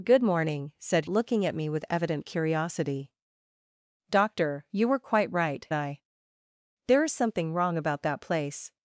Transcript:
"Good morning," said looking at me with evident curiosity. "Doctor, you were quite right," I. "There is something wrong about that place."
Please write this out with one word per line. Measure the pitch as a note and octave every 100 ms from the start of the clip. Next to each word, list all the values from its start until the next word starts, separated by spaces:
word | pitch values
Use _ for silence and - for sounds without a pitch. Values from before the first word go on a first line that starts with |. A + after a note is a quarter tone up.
"Good | F#3 B3+
morning," | A#3 E3+ D#3+ D3 D3 _
said | - E3+ D#3
looking | G3+ A#3+ A3+ F3+
at |
me | C#3 D#3
with | D#3 -
evident | E3+ E3 D3+ -
curiosity. | F3 D#3+ D#3+ E3 - D3 C#3 C#3 _ _ _ _ _ _ _ _ _ _
"Doctor, | G3 G#3+ - D3+ C#3+ -
you | G3 A#3
were | C4+
quite | - G#3+ G3
right," | F3 E3 C#3 -
I. | D3+ C#3+ C#3+ _ _ _ _ _ _ _ _ -
"There | C4+
is | D#4
something | - A#3 - D#3+
wrong | E3+ F3+ E3
about | D3+ D3
that | D3+ C#3
place." | - E3 C#3+ - - _